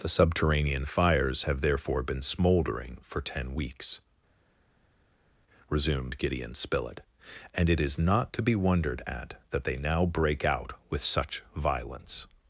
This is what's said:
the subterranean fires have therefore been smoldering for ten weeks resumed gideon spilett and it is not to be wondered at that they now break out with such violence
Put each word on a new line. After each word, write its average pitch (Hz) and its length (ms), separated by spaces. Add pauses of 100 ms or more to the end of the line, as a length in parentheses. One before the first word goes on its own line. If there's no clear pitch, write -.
the - 80
subterranean 73 760
fires 67 580
have 69 180
therefore 69 420
been 67 200
smoldering 69 800
for - 180
ten 65 340
weeks - 460 (1700)
resumed 71 480
gideon 62 380
spilett - 460 (520)
and 85 160
it 85 100
is 71 200
not 98 340
to - 80
be 113 140
wondered 87 500
at - 340 (120)
that 67 140
they 67 120
now 80 300
break 78 400
out 64 260 (160)
with 78 140
such - 400 (120)
violence 65 720 (220)